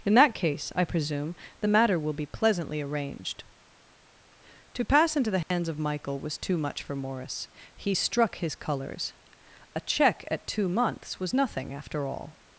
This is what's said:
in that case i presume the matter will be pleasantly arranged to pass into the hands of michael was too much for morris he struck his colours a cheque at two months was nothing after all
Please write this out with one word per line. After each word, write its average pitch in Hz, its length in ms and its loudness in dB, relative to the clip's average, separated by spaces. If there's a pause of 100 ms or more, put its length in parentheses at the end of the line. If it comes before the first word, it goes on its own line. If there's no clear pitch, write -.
in 202 100 4
that 262 180 8
case 147 420 -2
i 180 80 2
presume 151 520 -2 (260)
the 214 60 0
matter 208 320 4
will 151 140 0
be 147 120 -4
pleasantly 175 560 0
arranged 143 640 -6 (1300)
to 233 120 -2
pass 311 320 6
into 226 140 2
the 190 80 2
hands 175 280 0
of 156 100 -4
michael 147 420 -2
was 147 180 -6
too 180 200 0
much 151 240 -2
for - 140 -6
morris 135 520 -6 (280)
he - 180 -2
struck - 440 0
his 160 200 -4
colours - 580 -6 (600)
a 165 60 0
cheque - 480 2
at - 180 -4
two 196 220 0
months 185 500 -2
was 185 140 -2
nothing 254 400 0
after 143 320 -4
all 135 340 -8 (180)